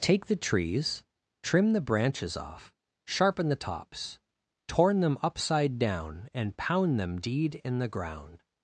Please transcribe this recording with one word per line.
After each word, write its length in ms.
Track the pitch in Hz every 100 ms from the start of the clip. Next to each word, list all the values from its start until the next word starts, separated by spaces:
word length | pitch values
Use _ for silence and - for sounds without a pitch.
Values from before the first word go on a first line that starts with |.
Take 240 | - 196
the 100 | -
trees, 680 | 110 - 98 82 104 156 - _ _ _ _
trim 300 | - 170 214
the 60 | 214
branches 560 | 123 107 120 - 87
off, 380 | - 71 80 - _ _ _
sharpen 440 | - - 190 190 160
the 60 |
tops, 640 | 139 - 82 - - - - _ _ _ _ -
torn 320 | - 180 202
them 200 | 165 139
upside 560 | 165 - - 156 147 120
down 500 | 117 90 80 80 113
and 240 | 131 104 -
pound 420 | - 180 185 123
them 220 | 90 90
deed 400 | 117 135 156 147 123
in 140 | 123
the 80 | 120
ground. 500 | 104 82 78 76 82 _ _